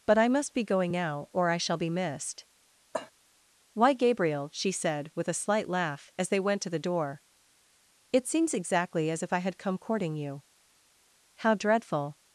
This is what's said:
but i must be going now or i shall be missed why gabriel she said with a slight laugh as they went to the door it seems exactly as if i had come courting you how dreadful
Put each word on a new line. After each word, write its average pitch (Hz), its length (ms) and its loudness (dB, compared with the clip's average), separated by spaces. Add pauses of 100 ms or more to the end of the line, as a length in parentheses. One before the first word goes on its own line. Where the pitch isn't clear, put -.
but 214 120 6
i 226 100 6
must 277 260 0
be 247 100 0
going 185 300 0
now 160 420 -4
or 180 160 2
i 170 80 2
shall 170 200 -2
be 165 120 -2
missed 165 560 -6 (1300)
why 240 200 4
gabriel 175 600 0
she - 180 -2
said 156 440 -4
with 170 140 -2
a 175 40 -4
slight 208 360 -2
laugh 170 480 -4
as 185 120 -4
they 196 100 2
went 202 240 0
to 180 60 -6
the 165 100 -2
door 151 420 -2 (920)
it 254 140 4
seems 320 280 2
exactly 175 560 0
as 160 120 -4
if 180 100 -2
i 180 60 2
had 185 200 -4
come 185 180 -2
courting 190 380 -2
you 143 280 -8 (920)
how 220 200 4
dreadful 185 600 0 (180)